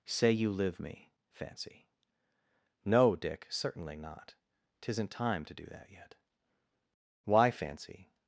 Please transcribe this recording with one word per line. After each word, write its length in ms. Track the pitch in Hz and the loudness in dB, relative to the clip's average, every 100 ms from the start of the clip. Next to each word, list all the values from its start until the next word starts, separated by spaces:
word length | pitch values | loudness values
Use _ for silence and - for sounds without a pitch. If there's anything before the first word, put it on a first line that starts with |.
"Say 260 | - - 117 | -8 4 4
you 200 | 113 110 | 4 2
live 280 | 98 98 - | 2 -2 -2
me, 320 | 73 - _ _ _ | -12 -12 _ _ _
Fancy." 560 | - 76 - - - _ _ _ _ _ _ _ _ _ _ | -14 -14 -12 -16 -16 _ _ _ _ _ _ _ _ _ _
"No, 320 | 98 113 127 | 2 6 6
Dick, 320 | 85 80 78 - | 4 -4 -6 -10
certainly 460 | - - - 80 | -8 -6 -8 -10
not; 400 | 76 78 78 - _ _ _ _ _ | -10 -12 -14 -20 _ _ _ _ _
'tisn't 300 | - 113 101 | -6 -4 -4
time 340 | - 120 92 | -4 -2 -2
to 80 | 76 | -6
do 120 | - | -14
that 260 | - 82 - | -14 -16 -18
yet." 240 | 98 - - _ _ _ _ _ _ _ _ _ _ | -20 -20 -20 _ _ _ _ _ _ _ _ _ _
"Why, 260 | - 107 123 | 4 6 6
Fancy?" 600 | - 76 73 - - - _ | 2 -8 -8 -16 -20 -20 _